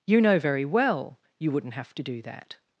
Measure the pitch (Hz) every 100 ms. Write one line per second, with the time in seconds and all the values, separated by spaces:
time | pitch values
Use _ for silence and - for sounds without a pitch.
0 | - 226 214 185 147 139 139 202 269 160
1 | - - _ _ 156 139 127 120 123 -
2 | 139 120 117 110 - - _ _